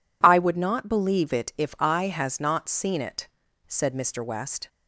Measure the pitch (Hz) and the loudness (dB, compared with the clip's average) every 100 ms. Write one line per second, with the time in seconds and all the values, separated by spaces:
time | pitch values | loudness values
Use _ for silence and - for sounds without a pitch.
0 | _ _ 175 180 175 170 180 240 208 220 | _ _ 8 8 4 0 -2 -2 -2 0
1 | 190 196 151 123 117 - 151 - 151 165 | 2 0 0 -2 -4 -4 -6 0 0 0
2 | 196 160 135 - 151 156 - - 196 175 | -2 -4 -4 -2 -2 -2 -4 -4 -2 -2
3 | 117 - - _ _ _ _ - 143 131 | -4 -8 -14 _ _ _ _ -2 -2 -2
4 | 127 - 117 110 131 - - _ | -6 -6 -6 -6 -6 -10 -12 _